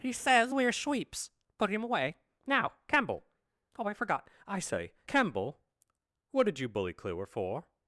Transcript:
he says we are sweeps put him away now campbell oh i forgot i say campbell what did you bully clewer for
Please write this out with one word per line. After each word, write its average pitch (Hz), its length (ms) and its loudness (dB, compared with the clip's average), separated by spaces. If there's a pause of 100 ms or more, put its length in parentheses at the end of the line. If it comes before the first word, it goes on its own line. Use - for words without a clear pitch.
he 254 100 -4
says 254 440 4
we 269 120 2
are 240 80 4
sweeps - 580 -4 (280)
put 202 120 2
him 214 120 -2
away 180 320 -2 (320)
now 269 260 0 (140)
campbell 196 380 0 (520)
oh - 80 -6
i 208 80 -2
forgot 185 380 -2 (160)
i 196 140 -4
say 87 320 -6 (140)
campbell 143 520 0 (720)
what 262 140 2
did 151 160 0
you 127 80 -2
bully 98 240 -2
clewer 92 340 -6
for 107 400 -6 (200)